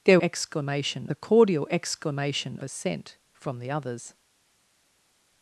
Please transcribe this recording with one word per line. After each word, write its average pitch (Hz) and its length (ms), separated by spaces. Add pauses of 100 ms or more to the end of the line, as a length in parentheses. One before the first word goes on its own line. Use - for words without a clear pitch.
There 185 180
exclamation 143 880
a - 60
cordial 196 560
exclamation 143 920
assent - 540 (160)
from 127 260
the 123 100
others. 127 460 (1300)